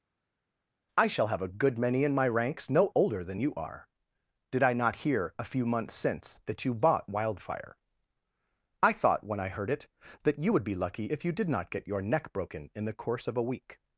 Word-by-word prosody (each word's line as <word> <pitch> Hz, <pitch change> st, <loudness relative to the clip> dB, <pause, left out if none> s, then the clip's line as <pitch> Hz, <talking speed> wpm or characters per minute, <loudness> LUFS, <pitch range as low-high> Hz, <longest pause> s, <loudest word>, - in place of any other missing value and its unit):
I -, -, +8 dB
shall -, -, +2 dB
have -, -, -2 dB
a 95 Hz, -, -2 dB
good 115 Hz, +7 st, +1 dB
many 125 Hz, +2 st, +2 dB
in 145 Hz, -1 st, +3 dB
my 135 Hz, -1 st, +4 dB
ranks 120 Hz, +4 st, 0 dB
no 160 Hz, +9 st, +5 dB
older 90 Hz, -, +3 dB
than 95 Hz, +3 st, -7 dB
you 145 Hz, +6 st, 0 dB
are. -, -, -9 dB, 0.6 s
Did 130 Hz, +1 st, 0 dB
I 130 Hz, -, +7 dB
not 120 Hz, -3 st, +1 dB
hear 145 Hz, -3 st, +1 dB
a -, -, -4 dB
few 130 Hz, -3 st, -2 dB
months 115 Hz, -2 st, -1 dB
since -, -, -3 dB
that -, -, -5 dB
you 130 Hz, -2 st, +1 dB
bought 135 Hz, -1 st, +3 dB
Wildfire? 105 Hz, -1 st, -4 dB, 1.1 s
I -, -, +8 dB
thought -, -, +3 dB
when 105 Hz, +1 st, -4 dB
I 95 Hz, 0 st, -3 dB
heard 100 Hz, +4 st, -5 dB
it; 145 Hz, +1 st, -3 dB, 0.4 s
that 150 Hz, -1 st, +3 dB
you 200 Hz, +10 st, +2 dB
would -, -, +4 dB
be 100 Hz, -3 st, -3 dB
lucky 95 Hz, +4 st, -4 dB
if 150 Hz, +8 st, -4 dB
you 175 Hz, -, +1 dB
did 225 Hz, +2 st, -1 dB
not 140 Hz, -, -1 dB
get -, -, -6 dB
your 100 Hz, -1 st, -2 dB
neck 100 Hz, -, -1 dB
broken 75 Hz, -1 st, -7 dB
in 105 Hz, -, -5 dB
the 110 Hz, -, -3 dB
course 115 Hz, +2 st, -4 dB
of -, -, -3 dB
a 120 Hz, 0 st, +1 dB
week. 130 Hz, -2 st, -7 dB
120 Hz, 220 wpm, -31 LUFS, 105-140 Hz, 1.1 s, I